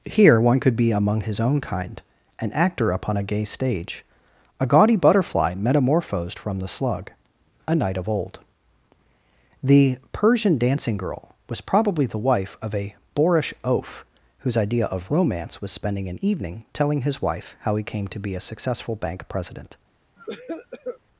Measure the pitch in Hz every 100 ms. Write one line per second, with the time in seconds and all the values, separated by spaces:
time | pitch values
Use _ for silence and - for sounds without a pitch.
0 | - - 196 113 120 127 131 113 117 104
1 | 104 107 107 104 117 143 - 90 92 117
2 | _ _ _ - 113 139 180 - 110 92
3 | - 101 98 104 107 - 131 95 90 -
4 | _ _ _ _ _ _ 123 139 220 220
5 | 151 196 180 - 80 92 107 143 127 160
6 | - 92 87 - 110 95 92 - 135 92
7 | 101 - _ _ _ _ - 165 101 95
8 | 92 104 - - _ _ _ _ _ _
9 | _ _ _ _ _ _ 131 143 135 127
10 | _ - 214 240 208 139 123 139 - 104
11 | 90 - - _ - 120 - 196 214 165
12 | 131 107 120 113 92 - 110 104 101 -
13 | _ - 165 170 - - 127 123 - -
14 | - _ _ _ 131 113 104 120 107 92
15 | 90 151 165 87 82 - 101 - 104 101
16 | 95 90 196 190 90 95 - - 147 147
17 | 135 131 90 82 - - 110 107 104 107
18 | 98 107 101 90 - - 131 120 - 107
19 | 87 90 - 98 87 - - - _ _
20 | _ _ 415 - 508 320 - - 494 -
21 | _